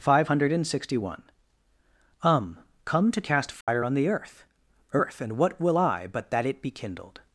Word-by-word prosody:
Five 145 +2 +5
hundred 145 +3 +2
sixty 135 -5 -2
one 95 -3 -8 1.0
um 85 -4 +2 0.3
come 180 +9 +3
to 225 -2 0
cast 145 -7 0
fire 120 +1 -1
on 120 +3 -1
the 140 0 +2
earth - - -5 0.5
earth, - - 0
and 110 +1 -6
what 180 +3 +2
will 170 -1 +3
I 105 - +1
but 95 - -8
that 120 +1 +1
it 135 - -3
be 135 - -5
kindled?" 105 -9 -12
140 Hz, 180 wpm, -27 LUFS, 115-160 Hz, 1.0 s, Five